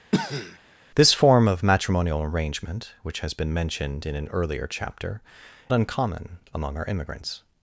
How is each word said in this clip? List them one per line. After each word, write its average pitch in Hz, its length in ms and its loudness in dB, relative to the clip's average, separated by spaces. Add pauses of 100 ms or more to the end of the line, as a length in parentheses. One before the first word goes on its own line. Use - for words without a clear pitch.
(960)
This 151 160 8
form 127 360 6
of 92 160 2
matrimonial 90 580 2
arrangement, 80 720 -4 (100)
which - 200 -8
has 78 120 -6
been 78 180 -2
mentioned 78 540 -2
in 78 80 -2
an 73 140 -4
earlier 80 400 -2
chapter, - 540 -8 (500)
uncommon 104 680 -2 (140)
among 73 240 -4
our 80 100 -4
immigrants. - 560 -6 (200)